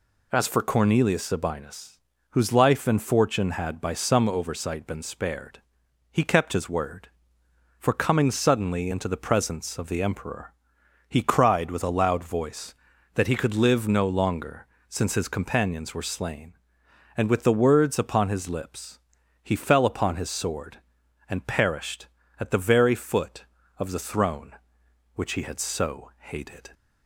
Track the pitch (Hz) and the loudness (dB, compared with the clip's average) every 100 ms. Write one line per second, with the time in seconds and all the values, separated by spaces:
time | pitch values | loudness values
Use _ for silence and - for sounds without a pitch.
0 | _ _ _ 127 - 120 - 117 104 117 | _ _ _ -2 2 0 0 2 4 4
1 | 113 87 - 85 82 71 71 - - _ | 4 0 -4 -2 -2 -6 -14 -18 -18 _
2 | _ _ _ 127 107 120 135 135 - 107 | _ _ _ 0 4 6 6 4 2 0
3 | - 117 107 - 95 85 82 80 85 82 | 2 2 4 2 -2 -2 -6 -4 -6 -4
4 | - 127 110 92 82 76 90 80 - 80 | 2 2 2 0 -4 -6 -6 -8 -8 -10
5 | 80 - 90 71 67 - _ _ _ _ | -10 -6 -4 -6 -12 -20 _ _ _ _
6 | _ - - 170 - 98 - 85 71 92 | _ -4 2 2 2 -4 -2 -4 -4 -10
7 | - _ _ _ _ _ _ _ - - | -18 _ _ _ _ _ _ _ -2 0
8 | - 160 143 - - 127 92 87 90 92 | 2 4 2 2 2 2 0 -2 -2 -4
9 | 95 92 - 110 - 80 - - 85 85 | -4 -6 0 0 0 -8 -8 -10 -6 -2
10 | 98 95 73 71 - _ _ _ _ _ | -2 -4 -10 -12 -14 _ _ _ _ _
11 | _ 123 - - 120 90 85 87 92 90 | _ 0 2 4 6 4 0 -4 -2 2
12 | 95 87 85 85 78 - - _ _ _ | 2 0 -2 -6 -6 -10 -16 _ _ _
13 | _ - 120 127 120 104 123 123 107 104 | _ -2 0 0 0 2 4 4 2 2
14 | 98 92 95 85 76 73 - _ _ - | 2 2 0 0 -8 -16 -20 _ _ -4
15 | 107 - 87 - 90 127 98 80 78 85 | 0 0 -2 -4 -2 0 0 -4 -8 -8
16 | - - - 73 80 _ _ _ _ _ | -8 -6 -8 -8 -16 _ _ _ _ _
17 | _ - 110 117 123 110 127 147 151 131 | _ -2 0 2 4 4 6 4 4 -2
18 | - 117 101 101 87 85 - - - - | 0 0 0 -2 -4 -8 -8 -16 -18 -20
19 | _ _ _ _ - 113 - 139 123 - | _ _ _ _ -4 -4 4 4 4 2
20 | 98 85 85 - 90 76 73 - _ _ | -2 0 -6 -4 -4 -6 -12 -20 _ _
21 | _ _ _ 95 - - 101 76 - - | _ _ _ -6 -2 0 0 0 -10 -14
22 | - _ _ _ - 101 92 117 120 120 | -18 _ _ _ -4 -2 4 4 4 2
23 | - 104 78 - _ _ _ _ 92 90 | 0 -2 -2 -12 _ _ _ _ -6 -6
24 | - 104 95 73 67 - _ _ _ _ | -6 -2 -2 -2 -14 -20 _ _ _ _
25 | _ - 87 - 80 - - - 82 69 | _ -8 -6 -6 -8 -8 -8 -4 -4 -6
26 | - _ - 78 71 - - _ _ _ | -18 _ -12 -12 -12 -18 -20 _ _ _